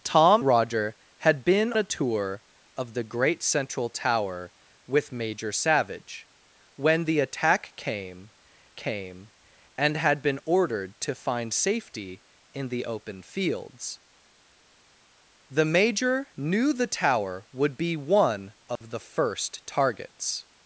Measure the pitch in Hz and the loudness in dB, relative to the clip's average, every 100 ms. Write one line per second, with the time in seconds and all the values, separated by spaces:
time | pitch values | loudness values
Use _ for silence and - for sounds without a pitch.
0 | - 160 165 220 135 117 113 117 107 - | 4 6 8 8 6 4 4 0 -2 -6
1 | _ _ 160 147 147 190 226 220 202 - | _ _ 2 4 2 2 2 0 -2 -2
2 | 131 110 98 98 _ _ _ - 123 113 | 0 0 -2 -6 _ _ _ -8 -6 -6
3 | 110 120 135 170 - 147 131 - 120 - | -4 0 0 0 -2 -2 -2 -4 -6 -2
4 | 131 117 98 90 90 _ _ _ - 143 | 0 0 0 -6 -10 _ _ _ 0 0
5 | - 123 113 107 110 - 160 151 98 90 | 0 -6 -6 -4 -6 -2 2 2 2 -8
6 | - - - _ _ _ _ - 147 160 | -12 -18 -18 _ _ _ _ 0 2 2
7 | 160 156 131 - 160 190 - - - 107 | 2 0 0 0 2 2 0 -10 -6 -6
8 | 92 90 101 _ _ _ _ - 139 104 | -8 -12 -18 _ _ _ _ -10 -6 -6
9 | 92 90 107 _ _ _ _ - 147 151 | -8 -14 -20 _ _ _ _ -2 0 2
10 | 156 147 143 135 - 180 165 107 95 - | 2 2 0 -2 0 2 2 -2 -6 -8
11 | - 131 - 120 113 - 190 226 - - | -8 -4 -4 -4 -4 -2 0 -2 -6 -12
12 | 95 92 _ _ _ 139 131 123 117 110 | -10 -12 _ _ _ -8 -6 -4 -4 -8
13 | - 95 - - 180 104 - 123 - - | -8 -14 -10 -4 -2 -2 -8 -12 -12 -12
14 | _ _ _ _ _ _ _ _ _ _ | _ _ _ _ _ _ _ _ _ _
15 | _ _ _ _ _ 135 156 170 220 208 | _ _ _ _ _ 0 4 4 2 2
16 | 254 262 277 - 147 202 277 247 247 - | 0 -2 -4 -6 -2 0 0 0 -4 0
17 | 165 120 98 92 - 127 147 131 175 160 | 2 2 0 -6 -10 -2 -2 0 -4 -4
18 | 139 202 147 101 98 - - 123 113 117 | 0 4 4 0 -8 -18 -10 -10 -8 -12
19 | - - 131 95 - - - - 135 110 | -6 -2 0 -2 -8 -10 -6 0 0 0
20 | - _ - - - _ | -12 _ -8 -8 -12 _